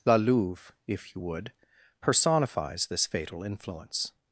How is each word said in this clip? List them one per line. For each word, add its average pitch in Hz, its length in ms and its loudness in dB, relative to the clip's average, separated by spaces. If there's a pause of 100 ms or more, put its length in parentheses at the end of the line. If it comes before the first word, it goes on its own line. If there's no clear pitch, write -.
La 117 100 8
Louve, 107 560 2 (160)
if - 280 -6
you 92 60 -8
would, 87 320 -8 (500)
personifies 127 840 0
this - 200 -2
fatal 85 360 -6
influence. 98 680 -8 (200)